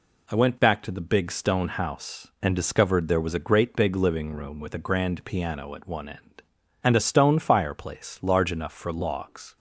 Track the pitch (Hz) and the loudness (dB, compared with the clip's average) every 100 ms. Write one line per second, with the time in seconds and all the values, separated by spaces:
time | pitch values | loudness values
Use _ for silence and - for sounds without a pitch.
0 | _ _ _ 104 127 - 117 101 - 92 | _ _ _ 2 2 4 4 4 -4 -8
1 | 82 104 87 - - 92 87 - 82 71 | 0 0 0 -2 0 0 -2 -4 -6 -6
2 | - - - _ 98 90 - - 98 92 | -14 -16 -20 _ -2 0 0 2 4 2
3 | 82 82 80 82 82 107 120 - 104 95 | 2 0 0 -4 2 2 4 0 0 2
4 | 92 80 76 76 71 73 76 85 - 92 | 0 0 -6 -8 -10 -10 -10 -10 -2 -2
5 | 92 85 - 95 85 73 71 73 - 80 | -2 -4 -6 -4 -4 -6 -10 -12 -10 -10
6 | 71 - _ - _ _ _ _ 127 113 | -10 -16 _ -20 _ _ _ _ 2 2
7 | - 151 143 156 - 113 76 69 - 71 | 2 4 4 4 4 2 2 -6 -12 -14
8 | - - 95 92 87 80 78 - 87 85 | -16 -6 2 2 2 -2 -8 -8 -8 -4
9 | 85 69 - - - _ | -4 -6 -10 -18 -20 _